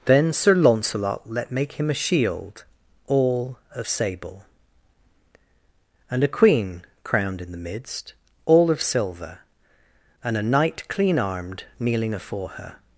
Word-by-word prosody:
Then 140 +5 +5
Sir 195 +5 +5
Launcelot 110 - +2
let 120 +2 -5
make 140 +3 -3
him 150 0 -3
a 150 - 0
shield - - -1 0.4
all 130 -2 0 0.2
of - - -7
sable, 95 +1 -4 1.6
and 125 +2 -1
a 145 - +4
queen 100 - +3 0.2
crowned 95 -2 -1
in 90 0 -12
the 90 - -11
midst, 95 +9 -9 0.3
all 165 +1 +7
of 155 - -1
silver, 85 -2 -3 0.8
and 115 -2 -2
a 105 - -2
knight 140 +8 +1
clean 190 -5 +1
armed 95 -1 -5 0.2
kneeling 115 -2 -1
afore 95 -1 -8
her. - - -14
115 Hz, 135 wpm, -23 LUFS, 95-140 Hz, 1.6 s, all